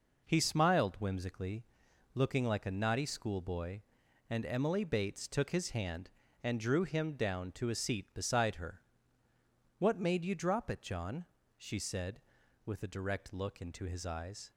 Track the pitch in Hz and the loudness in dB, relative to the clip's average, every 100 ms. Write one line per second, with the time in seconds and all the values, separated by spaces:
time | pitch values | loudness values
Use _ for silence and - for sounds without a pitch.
0 | _ _ - 160 - 156 160 180 104 92 | _ _ 2 2 4 6 6 6 4 2
1 | 101 95 92 - 92 107 - _ _ _ | -2 0 -4 -4 -4 -4 -10 _ _ _
2 | _ 120 135 135 120 104 104 95 110 120 | _ 0 2 2 2 0 0 0 2 2
3 | 147 - 110 98 87 87 85 101 - _ | -2 -4 -2 -2 -2 -4 -4 -8 -14 _
4 | _ _ _ 113 95 123 147 190 190 110 | _ _ _ -4 -2 0 2 0 0 0
5 | 101 - - - 139 175 - 117 92 82 | 0 -4 -2 0 2 0 0 -2 -2 -4
6 | - _ _ _ 120 120 113 147 190 156 | -8 _ _ _ -2 0 2 2 2 0
7 | 156 139 107 92 92 - 120 113 - 110 | -2 0 0 0 -4 -2 -2 0 0 -2
8 | - - - 123 113 101 85 90 _ _ | -4 -6 0 4 2 0 -10 -10 _ _
9 | _ _ _ _ _ _ _ _ 190 175 | _ _ _ _ _ _ _ _ 2 4
10 | 170 180 175 190 175 214 - 101 - 92 | 2 2 0 0 0 0 -2 -6 -4 -4
11 | 87 147 175 _ _ _ - 104 - 95 | -4 -6 -10 _ _ _ -6 -4 -2 -2
12 | 90 107 _ _ _ _ - 101 101 98 | -4 -6 _ _ _ _ -8 -6 -4 -4
13 | 95 98 - 92 98 - 87 - 92 87 | -2 -2 -4 -4 -4 -4 -10 -6 -4 -4
14 | 87 82 85 101 - | -4 -4 -6 -12 -14